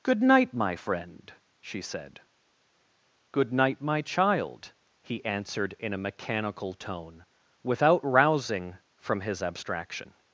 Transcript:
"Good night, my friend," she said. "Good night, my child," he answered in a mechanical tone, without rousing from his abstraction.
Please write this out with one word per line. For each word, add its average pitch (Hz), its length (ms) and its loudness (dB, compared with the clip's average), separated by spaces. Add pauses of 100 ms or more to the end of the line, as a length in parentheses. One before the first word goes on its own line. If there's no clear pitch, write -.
"Good 233 200 4
night, 262 280 6
my 104 240 0
friend," 87 600 -4 (260)
she - 220 -10
said. 73 400 -12 (1120)
"Good 127 180 2
night, 135 300 2
my 151 180 -2
child," 151 720 0 (300)
he - 240 -8
answered 101 520 -4
in 110 140 -6
a 98 60 -4
mechanical 101 720 -4
tone, 85 540 -12 (380)
without 147 420 4
rousing 127 720 2 (220)
from 101 240 -2
his 98 200 -4
abstraction. - 760 -8 (180)